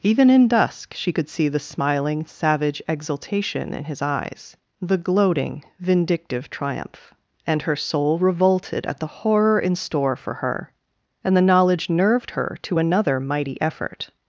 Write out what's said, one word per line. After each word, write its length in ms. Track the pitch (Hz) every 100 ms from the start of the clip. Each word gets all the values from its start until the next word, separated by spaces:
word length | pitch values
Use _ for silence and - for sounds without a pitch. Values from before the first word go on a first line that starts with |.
Even 260 | 202 226 262
in 180 | 262 240
dusk 460 | 233 131 - -
she 160 | - -
could 180 | 165 151
see 180 | - 147
the 120 | 143
smiling, 640 | - - 143 143 147 151
savage 560 | 160 - 156 151 151 143 -
exultation 840 | 151 151 143 - 202 202 131 139
in 100 | -
his 180 | 139 139
eyes; 560 | 147 139 - - - - _ _
the 160 | 175 185
gloating, 680 | 170 190 196 151 131 143 - _
vindictive 720 | 180 180 170 170 _ 123 139
triumph, 640 | - 139 123 - - - _ _ _
and 180 | - 156
her 120 | 165
soul 420 | 147 - 147 147 165
revolted 680 | 185 175 185 185 - - -
at 120 | -
the 80 | 156
horror 520 | - 220 214 214 214
in 160 | 185
store 400 | 175 - 147 135
for 200 | 127 -
her, 360 | 120 127 - - _ _ _ _ _
and 140 | 190 185
the 40 |
knowledge 480 | 185 185 180 175 -
nerved 420 | 170 196 240 -
her 260 | - - -
to 160 | - 165
another 420 | 165 185 196 135
mighty 400 | 135 147 139 131
effort. 500 | 156 - - - - _